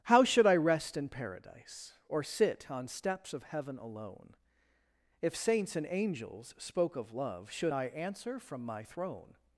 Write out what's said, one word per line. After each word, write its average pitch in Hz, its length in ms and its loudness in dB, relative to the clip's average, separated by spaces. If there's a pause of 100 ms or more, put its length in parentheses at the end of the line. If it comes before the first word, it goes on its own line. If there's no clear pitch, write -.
How 240 200 10
should 233 240 8
I 190 80 10
rest 160 420 2
in 143 120 -4
Paradise, 95 840 -12 (160)
Or 151 140 0
sit - 480 0
on 127 160 -6
steps - 460 -6
of 139 100 -8
Heaven 139 340 -8
alone? 110 580 -12 (880)
If 165 160 -2
Saints 226 400 0
and 156 140 -4
Angels 139 680 -4
spoke 175 400 -2
of 110 160 -8
love 107 380 -6
Should 160 240 0
I 131 140 -2
answer 190 520 -8
from 127 260 -10
my 107 200 -6
throne? 143 540 -10 (220)